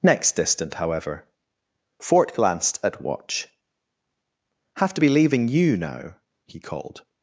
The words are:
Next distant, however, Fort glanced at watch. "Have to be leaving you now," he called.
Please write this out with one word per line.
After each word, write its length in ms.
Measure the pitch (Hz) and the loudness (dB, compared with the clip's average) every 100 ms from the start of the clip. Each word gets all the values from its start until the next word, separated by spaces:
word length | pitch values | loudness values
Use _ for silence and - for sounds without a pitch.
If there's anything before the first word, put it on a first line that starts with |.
Next 280 | 180 139 - | 6 4 0
distant, 400 | - 78 - 80 | 0 -2 -2 -4
however, 500 | - 82 80 78 76 _ _ _ _ _ _ _ _ | -4 -4 -4 -6 -10 _ _ _ _ _ _ _ _
Fort 340 | - 180 - | 2 2 2
glanced 460 | - 101 95 - - | 0 0 0 -4 -2
at 180 | 101 - | -4 -4
watch. 460 | - - - - - _ _ _ _ _ _ _ _ _ _ _ _ - | -8 -8 -6 -8 -8 _ _ _ _ _ _ _ _ _ _ _ _ -4
"Have 160 | 190 | -2
to 60 | 180 | 2
be 100 | 151 | 4
leaving 400 | 143 156 131 117 | 4 4 2 2
you 280 | 147 175 101 | 2 2 2
now," 380 | 80 62 76 - _ _ _ | -2 -8 -14 -18 _ _ _
he 140 | 85 | -18
called. 420 | - 73 - - _ _ | -10 -10 -10 -16 _ _